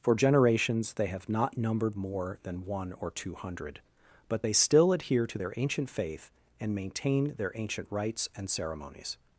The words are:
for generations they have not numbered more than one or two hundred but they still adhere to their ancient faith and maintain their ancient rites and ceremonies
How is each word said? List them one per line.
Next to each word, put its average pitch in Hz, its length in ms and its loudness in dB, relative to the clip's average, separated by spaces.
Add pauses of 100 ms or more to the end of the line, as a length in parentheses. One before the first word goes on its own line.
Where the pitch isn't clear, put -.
for 117 140 4
generations 120 760 4
they 104 140 0
have 95 220 -6
not 110 280 0
numbered 113 380 0
more 95 460 -4
than 92 240 -8
one 95 280 -4
or 85 180 -6
two - 240 -8
hundred 82 460 -10 (460)
but 113 160 -2
they 110 120 0
still 165 400 6
adhere 127 340 0
to 110 120 -10
their 92 180 -4
ancient 135 340 -2
faith 80 420 -6 (280)
and 107 160 -2
maintain 139 600 -2
their 98 200 -4
ancient 110 340 -6
rites 104 460 -4
and 98 140 -8
ceremonies 78 680 -8 (220)